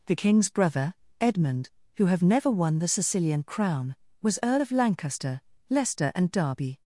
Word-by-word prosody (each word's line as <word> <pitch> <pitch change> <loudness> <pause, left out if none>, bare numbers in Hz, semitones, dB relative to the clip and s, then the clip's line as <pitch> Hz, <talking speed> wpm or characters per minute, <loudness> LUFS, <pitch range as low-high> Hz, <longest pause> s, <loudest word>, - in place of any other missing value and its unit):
The 180 - +2
king's 205 +3 +4
brother, 170 -6 0 0.3
Edmund, 160 - 0 0.3
who 205 - +3
have 185 0 +2
never 260 +11 +4
won 165 -8 +1
the 175 +2 -2
Sicilian 165 -4 +1
crown, 145 -7 -3 0.3
was 215 -3 +1
Earl 260 +4 +2
of 275 -3 -3
Lancaster, 155 - -1 0.3
Leicester, 240 - 0
and 180 -2 +1
Derby. 135 -6 -3
180 Hz, 155 wpm, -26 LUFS, 145-215 Hz, 0.3 s, king's